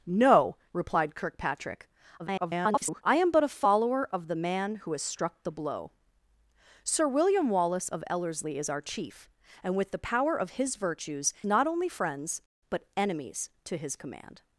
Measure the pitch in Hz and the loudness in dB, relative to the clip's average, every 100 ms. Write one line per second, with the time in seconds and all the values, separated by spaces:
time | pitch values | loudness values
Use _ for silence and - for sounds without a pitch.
0 | - 185 262 196 127 - _ 175 170 175 | 0 4 8 8 6 -4 _ -6 0 0
1 | 156 - 170 - 156 143 - 87 - _ | 0 -4 -8 -4 -4 -4 -8 -12 -16 _
2 | - - 165 196 175 175 185 220 - - | -20 -12 -6 -4 -2 0 0 0 -2 -2
3 | - 285 359 320 294 - 214 208 233 262 | 2 4 6 4 2 0 2 4 2 0
4 | 269 185 165 165 170 190 196 214 165 147 | -2 -6 -4 -4 -2 -2 -4 -6 -6 -6
5 | - - 170 _ - 156 147 107 78 _ | -6 -4 -6 _ -10 -6 -6 -6 -10 _
6 | _ _ _ _ _ _ - - - - | _ _ _ _ _ _ -20 -12 -4 0
7 | 302 262 370 403 285 196 170 180 - 170 | 2 4 4 4 4 2 2 0 -4 -6
8 | - 175 175 156 151 139 135 143 - - | -4 -2 -2 -4 -6 -4 -4 -4 -6 -8
9 | 135 - - _ _ - 185 190 190 180 | -8 -10 -20 _ _ -8 -2 0 0 -4
10 | - 240 294 330 185 - 269 - 180 156 | -2 0 2 0 -4 -2 -4 -2 -4 -4
11 | - 143 143 - 202 208 294 339 359 - | -6 -2 -4 -2 2 4 4 0 -2 -2
12 | 175 139 156 - _ _ _ 175 _ - | -4 -2 -6 -8 _ _ _ -6 _ -2
13 | 202 160 120 - - _ - 170 143 - | -2 -2 -6 -10 -10 _ -8 -6 -6 -8
14 | 139 90 - - _ | -10 -12 -18 -20 _